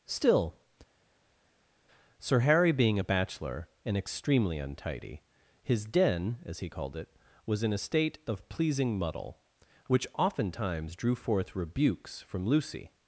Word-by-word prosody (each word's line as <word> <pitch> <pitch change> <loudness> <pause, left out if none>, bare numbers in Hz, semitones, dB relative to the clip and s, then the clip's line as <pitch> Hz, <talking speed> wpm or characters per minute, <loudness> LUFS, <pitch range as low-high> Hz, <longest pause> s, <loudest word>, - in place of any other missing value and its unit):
Still, - - +3 1.6
Sir 125 - +3
Harry 160 +6 +7
being 115 -8 +4
a - - +2
bachelor, 95 0 -2 0.2
and 100 - 0
extremely 100 - +1
untidy, 70 -1 -8 0.4
his 115 -4 0
den, 115 - +2
as - - -8
he - - -6
called - - -8
it, - - -10 0.3
was 105 0 -1
in 110 -2 +2
a 100 - -1
state 155 +9 0
of 105 -4 -5
pleasing 135 -9 0
muddle, 85 -4 -5 0.5
which 130 -1 +2
oftentimes 90 - -1
drew 120 +5 +1
forth 105 -7 -2
rebukes 85 -3 -1
from 95 0 -6
Lucy. 145 +4 0
110 Hz, 135 wpm, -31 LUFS, 95-135 Hz, 1.6 s, Harry